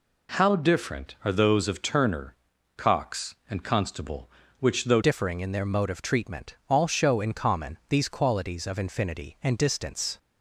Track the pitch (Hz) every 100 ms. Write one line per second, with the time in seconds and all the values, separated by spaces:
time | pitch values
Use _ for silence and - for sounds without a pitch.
0 | _ _ _ - 196 196 143 170 - 71
1 | 67 - 104 95 107 107 95 92 - 151
2 | 123 78 65 _ _ _ _ - 117 85
3 | - - - - _ 98 - 110 95 -
4 | 71 71 - _ _ _ 131 123 120 117
5 | 147 - 95 87 95 101 98 101 101 90
6 | - 131 - 69 - - _ 139 160 -
7 | 151 117 110 - 120 90 69 80 _ 143
8 | 139 - 139 104 90 87 - 95 95 -
9 | 95 73 73 _ 139 120 143 - 78 -
10 | - - _ _